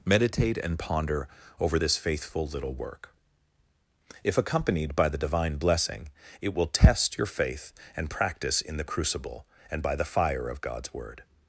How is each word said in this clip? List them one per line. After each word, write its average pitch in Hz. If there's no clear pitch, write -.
Meditate 113
and 85
ponder 76
over 85
this 80
faithful 80
little 67
work. -
If -
accompanied 85
by 80
the 73
Divine 78
blessing, 85
it 98
will 85
test -
your -
faith -
and 78
practice -
in 78
the 73
crucible 60
and 76
by 73
the 73
fire 69
of 62
God's 60
word. 57